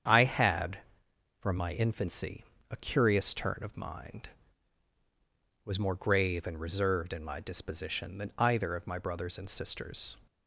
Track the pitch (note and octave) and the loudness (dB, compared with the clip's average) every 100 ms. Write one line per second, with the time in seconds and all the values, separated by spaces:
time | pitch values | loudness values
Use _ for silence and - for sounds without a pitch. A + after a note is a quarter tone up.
0 | - A2+ C3 - A2 E2+ F2 F#2 - _ | 8 6 6 4 4 4 -4 -6 -14 _
1 | _ _ _ _ G2+ F2+ F2 D#2+ A2+ - | _ _ _ _ -2 0 -2 0 0 2
2 | F#2 - - - - _ _ - - D3 | 0 0 0 -8 -16 _ _ -10 0 4
3 | A2+ G2+ - - G2+ G2 - - - - | 6 6 4 0 -2 -4 -8 -8 -8 -8
4 | - G#2+ - - _ _ _ _ _ _ | -12 -14 -14 -20 _ _ _ _ _ _
5 | _ _ _ _ _ _ A2 F#2+ G2 F#2 | _ _ _ _ _ _ -6 -2 -2 0
6 | G#2+ G2 F#2 F2 F2+ D#2+ E2+ G2 G2 F2+ | 2 4 4 0 -4 -6 -4 0 2 2
7 | E2 E2+ D#2 D2 - F2+ - E2 F2+ - | -2 -6 -6 -8 -4 -6 -4 -6 -4 -6
8 | F2+ F#2+ G#2 - A#2+ A#2 F#2 F2 - F2 | -6 -8 -10 0 2 2 0 -4 -6 -6
9 | F2+ F2 F2 F#2 G2 - F2+ - E2+ E2+ | -4 -4 -4 -4 -2 -2 -2 -4 -6 -4
10 | - - - _ | -6 -8 -16 _